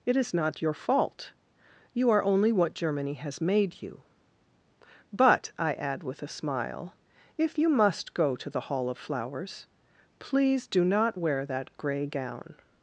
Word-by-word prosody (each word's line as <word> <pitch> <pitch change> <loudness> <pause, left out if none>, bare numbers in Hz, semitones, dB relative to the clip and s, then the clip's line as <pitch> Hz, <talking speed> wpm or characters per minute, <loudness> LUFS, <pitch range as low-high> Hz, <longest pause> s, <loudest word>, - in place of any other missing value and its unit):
It 245 - +2
is 260 -5 +1
not 155 -2 -1
your 155 -1 +1
fault. 260 - -1 0.6
You 250 0 +3
are 210 -2 +5
only 200 +3 +4
what 175 -7 +2
Germany 145 -4 -2
has 145 +2 -8
made 190 +2 +1
you - - -11 1.1
but," 255 +5 +5
I 160 -2 0
add 140 +5 -5
with 135 +1 -8
a - - -6
smile, 145 - -5 0.4
"if 320 0 0
you 310 +2 +4
must 215 - +3
go 140 -3 +2
to - - -8
the - - -3
Hall 130 -3 -3
of 125 - -5
Flowers, 140 +6 -7 0.5
please 270 -2 +1
do 180 -2 +3
not 210 +2 +2
wear 145 -6 -1
that 130 -1 -6
grey 140 -1 -2
gown." 140 -3 -7
170 Hz, 165 wpm, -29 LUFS, 140-215 Hz, 1.1 s, are